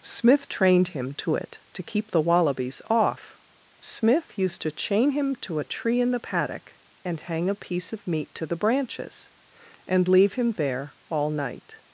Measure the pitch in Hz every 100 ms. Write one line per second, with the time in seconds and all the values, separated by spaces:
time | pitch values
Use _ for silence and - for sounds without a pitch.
0 | - - 233 285 - - 185 185 180 139
1 | 127 143 - 147 - - _ - - 208
2 | - 165 160 175 160 135 127 - - 226
3 | 165 127 - - _ _ _ _ - -
4 | 220 247 - - 185 - 160 - - 202
5 | 277 277 277 269 - 156 143 - 233 240
6 | 247 247 - 180 143 90 - - _ _
7 | 180 165 - 165 180 202 - 180 - 214
8 | - 160 - - 151 165 214 269 262 -
9 | - - - _ _ - - - - 185
10 | 180 185 196 - 240 220 143 127 143 _
11 | _ 156 147 151 135 - - - _